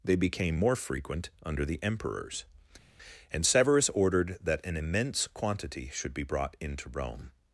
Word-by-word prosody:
They 95 Hz, -, +4 dB
became 90 Hz, -2 st, +1 dB
more 125 Hz, +10 st, +4 dB
frequent 85 Hz, -, -5 dB
under 75 Hz, -3 st, -3 dB
the 80 Hz, +3 st, -3 dB
Emperors; 110 Hz, +2 st, -4 dB, 0.9 s
and 80 Hz, -, -2 dB
Severus 135 Hz, +7 st, +7 dB
ordered 95 Hz, -2 st, +2 dB
that -, -, 0 dB
an 90 Hz, -3 st, -4 dB
immense 100 Hz, -, +1 dB
quantity 105 Hz, -, -5 dB
should -, -, -5 dB
be 75 Hz, -, -4 dB
brought 70 Hz, -, -3 dB
into 70 Hz, -4 st, -8 dB
Rome. 60 Hz, -1 st, -8 dB
90 Hz, 150 wpm, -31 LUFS, 75-105 Hz, 0.9 s, Severus